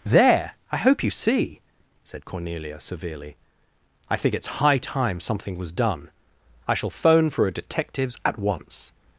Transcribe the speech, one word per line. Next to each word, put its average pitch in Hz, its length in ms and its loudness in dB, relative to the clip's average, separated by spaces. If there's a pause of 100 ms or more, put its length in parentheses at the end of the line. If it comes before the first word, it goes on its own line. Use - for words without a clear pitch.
"There! 156 500 4 (180)
I 147 60 -4
hope 226 260 2
you 101 80 0
see!" - 500 0 (420)
said - 220 -14
Cornelia 82 540 -8
severely. 78 580 -10 (720)
"I 107 80 2
think - 160 2
it's 98 140 -4 (120)
high 143 180 4
time 117 420 -2
something 98 380 -4
was 87 140 -6
done. 90 380 -2 (580)
I 117 60 0
shall 104 160 -2
'phone 160 400 4
for 107 180 2
a 92 40 -2
detectives - 720 -6
at - 140 0
once!" - 560 -6 (240)